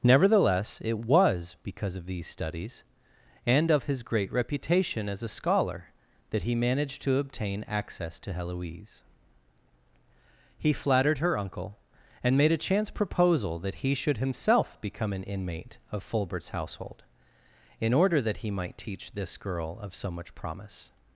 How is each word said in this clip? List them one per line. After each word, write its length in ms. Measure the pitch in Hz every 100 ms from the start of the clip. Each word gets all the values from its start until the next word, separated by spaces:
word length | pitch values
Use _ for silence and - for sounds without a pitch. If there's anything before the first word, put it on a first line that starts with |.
Nevertheless, 760 | 123 135 190 214 123 92 107 -
it 140 | 110 110
was 600 | 113 156 180 90 87 -
because 320 | - - 101
of 100 | 90
these 220 | 87 90 85
studies 560 | - 82 82 104 - _ _ _ _ _ _
and 240 | - 131 160
of 140 | 147
his 200 | - 131
great 280 | - 113 98
reputation 760 | 123 120 143 - 180 185 - 104
as 140 | 101
a 60 | 117
scholar 580 | - 170 196 98 85 - _ _ _ _
that 120 | 107
he 120 | 92
managed 460 | 117 120 135 147 -
to 140 | 135 131
obtain 480 | 139 - 104 98 107
access 520 | 104 - - 82 -
to 120 | -
Heloise. 680 | 87 87 90 87 82 98 - _ _ _ _ _ _ _ _ _ _ _ _ _ _ _ _
He 160 | 151
flattered 460 | 143 143 131 135 139
her 180 | 170 123
uncle 400 | 98 - 95 - _ _ - -
and 140 | 123 135
made 140 | 151
a 60 | 160
chance 320 | - 196 220
proposal 680 | - 202 - 180 160 98 82
that 160 | 95
he 180 | - 131
should 240 | 139 - 120
himself 600 | 135 127 - 233 - -
become 340 | 104 - 104
an 100 | 95
inmate 560 | 98 98 90 82 - - _
of 120 | 104
Fulbert's 460 | - 110 92 90 -
household 540 | 90 78 - - - - _ _ _ _ _ _ _
in 140 | 113
order 280 | 123 185 160
that 160 | 110 104
he 140 | 110
might 260 | 98 90 -
teach 360 | - 95 -
this 240 | 107 92 -
girl 420 | 101 87 82 90
of 140 | 104
so 160 | - 98
much 220 | 87 85
promise. 560 | - 82 80 101 - - _ _